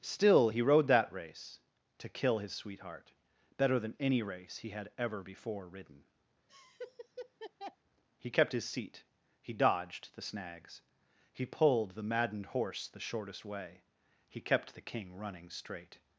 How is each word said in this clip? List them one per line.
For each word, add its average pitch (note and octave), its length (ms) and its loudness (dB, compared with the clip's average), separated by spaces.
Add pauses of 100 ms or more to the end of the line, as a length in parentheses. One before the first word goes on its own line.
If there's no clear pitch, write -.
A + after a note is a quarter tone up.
Still E3+ 480 6
he A2 140 2
rode C#3+ 260 6
that A#2+ 240 6
race E2+ 480 -12 (400)
to - 100 -12
kill A#2+ 300 2
his G2+ 140 -6
sweetheart F#2+ 580 -12 (460)
better C3 220 4
than G#2+ 200 -4
any C3+ 240 2
race F#2 360 -10
he A2+ 100 -10
had G2+ 280 -8
ever G#2+ 240 -4
before F#2+ 460 -8
ridden. E2+ 380 -16 (2250)
He B2 120 -8
kept D3+ 220 4
his A#2+ 140 -4
seat; - 380 -8 (360)
he A#2+ 140 -10
dodged F#2+ 600 0
the G#2 80 -12
snags; F2 600 -10 (500)
he B2+ 140 -4
pulled A#2 480 4
the G#2+ 80 -8
maddened G#2+ 440 0
horse G#2 400 -4
the - 140 -18
shortest G#2 460 -8
way, F#2+ 340 -8 (480)
he A#2+ 120 -10
kept - 340 0
the - 80 -16
King F#2+ 340 -8
running F#2 320 -10
straight. - 500 -12 (200)